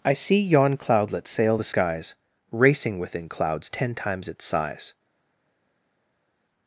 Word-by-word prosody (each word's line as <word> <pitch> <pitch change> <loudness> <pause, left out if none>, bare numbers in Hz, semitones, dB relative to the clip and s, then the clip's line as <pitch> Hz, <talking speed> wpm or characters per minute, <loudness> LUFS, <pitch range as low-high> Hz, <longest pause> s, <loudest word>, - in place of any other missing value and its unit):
I 140 - +3
see 195 +9 +3
yon 140 -7 +4
cloudlet 105 -7 0
sail 110 0 +2
the 110 - +2
skies, 80 -3 0 0.4
Racing 120 -4 +3
within 85 -2 -8
clouds 80 -1 -4
ten 125 -3 -4
times 95 -5 -5
its - - -7
size. - - -3
115 Hz, 125 wpm, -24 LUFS, 90-140 Hz, 0.4 s, yon